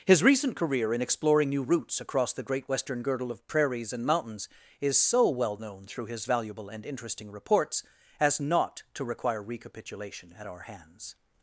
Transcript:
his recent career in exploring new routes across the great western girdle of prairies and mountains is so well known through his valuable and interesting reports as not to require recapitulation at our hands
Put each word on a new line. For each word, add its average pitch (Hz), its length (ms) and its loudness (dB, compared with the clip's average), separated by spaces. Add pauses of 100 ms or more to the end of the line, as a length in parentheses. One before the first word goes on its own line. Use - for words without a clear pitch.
his 165 180 8
recent 262 320 6
career 127 380 0
in 120 80 0
exploring 151 480 4
new 139 120 0
routes 135 400 0
across 127 320 0
the - 80 -6
great 135 260 -4
western 123 360 -4
girdle 127 280 -2
of - 160 -10
prairies 127 460 0
and 117 100 -6
mountains 123 460 -2 (300)
is 143 180 2
so 240 320 4
well 120 280 0
known 101 280 -10
through 110 220 -8
his 113 180 -8
valuable 110 440 -2
and 110 160 -12
interesting 120 440 -10
reports 147 540 0 (360)
as 147 200 2
not 147 420 0 (140)
to - 80 -4
require 117 400 -2
recapitulation 104 960 -12
at 107 80 -10
our 90 160 -10
hands 87 560 -16 (260)